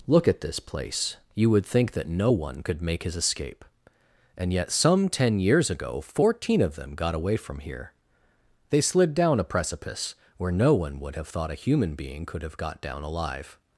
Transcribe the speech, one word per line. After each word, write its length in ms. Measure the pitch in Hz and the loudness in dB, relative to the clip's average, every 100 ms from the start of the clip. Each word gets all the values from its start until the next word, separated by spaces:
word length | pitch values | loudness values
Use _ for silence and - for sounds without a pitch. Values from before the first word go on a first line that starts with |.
| - | 6
Look 200 | 165 165 | 6 6
at 140 | 90 | 0
this 180 | 76 - | -4 -8
place. 580 | - 73 - - - - _ | -8 -8 -6 -6 -6 -8 _
You 140 | - 113 | 0 4
would 140 | 104 | 4
think 260 | 98 123 117 | 4 0 2
that 180 | - 73 | -2 -4
no 240 | 85 110 | 0 2
one 320 | 110 76 65 | 2 -2 -6
could 180 | - 80 | -6 -4
make 220 | 85 82 | -2 -2
his 140 | 90 82 | -4 -4
escape; 480 | - - 69 - - _ _ _ _ _ _ - | -4 -4 -8 -12 -20 _ _ _ _ _ _ -6
and 160 | 90 | -2
yet, 180 | 90 87 | 0 -2
some 380 | - 156 190 190 | 2 4 4 2
ten 320 | - 123 104 | 0 2 2
years 300 | 92 156 - | 4 4 2
ago, 300 | 87 67 64 | -4 -6 -8
fourteen 600 | - - 214 226 - 220 | -6 2 2 2 0 2
of 160 | 92 76 | 2 -2
them 180 | 67 | -12
got 220 | 73 85 82 | -4 -2 -2
away 200 | 90 107 | -2 -2
from 220 | - 71 | -4 -10
here. 340 | 73 62 - _ _ _ _ _ _ _ _ | -10 -12 -12 _ _ _ _ _ _ _ _
They 100 | 147 | 2
slid 320 | - 185 175 | 4 4 4
down 280 | 147 170 127 | 4 4 4
a 40 | |
precipice, 680 | - 92 - 80 - - - - _ _ | 2 -2 -2 -8 -10 -8 -10 -12 _ _
where 160 | 90 | -2
no 200 | 90 135 | 4 4
one 280 | 127 76 69 | 4 2 -6
would 160 | 71 - | -8 -8
have 100 | 78 | -6
thought 240 | 87 78 | -6 -4
a 140 | 73 | -4
human 320 | - 147 90 73 | 0 2 2 -2
being 300 | 67 71 85 | -8 -8 -8
could 160 | 82 | -8
have 140 | 78 - | -8 -6
got 240 | 80 - | -8 -6
down 220 | 73 69 | -8 -8
alive. 560 | 73 85 78 67 67 - _ | -6 -4 -4 -6 -12 -20 _